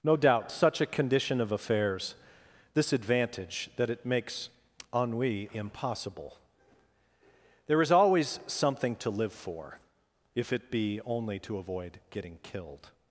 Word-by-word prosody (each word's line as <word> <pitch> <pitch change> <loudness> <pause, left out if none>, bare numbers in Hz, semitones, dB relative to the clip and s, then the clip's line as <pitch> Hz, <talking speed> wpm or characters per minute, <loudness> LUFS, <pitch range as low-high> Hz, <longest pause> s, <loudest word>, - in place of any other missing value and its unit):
No 155 +1 +6
doubt 125 -7 +5
such 160 -2 +4
a - - +5
condition 135 -3 +1
of 115 -3 -1
affairs 105 -2 0 0.6
this 155 -1 +2
advantage, 120 -6 0
that 120 -1 +1
it 120 - -5
makes 125 0 -2 0.4
ennui 120 -3 0
impossible. 105 -1 -7 1.3
There 155 +1 +5
is 165 0 +2
always 180 -4 +6
something 135 -4 0
to 120 -2 -3
live 110 -1 -2
for, 80 -2 -11 0.6
if 120 0 -2
it 125 0 -4
be 105 -2 -1
only 115 -4 -3
to 100 +3 -7
avoid 90 -3 -8
getting 90 -5 -10
killed. - - -13
120 Hz, 135 wpm, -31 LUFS, 105-130 Hz, 1.3 s, No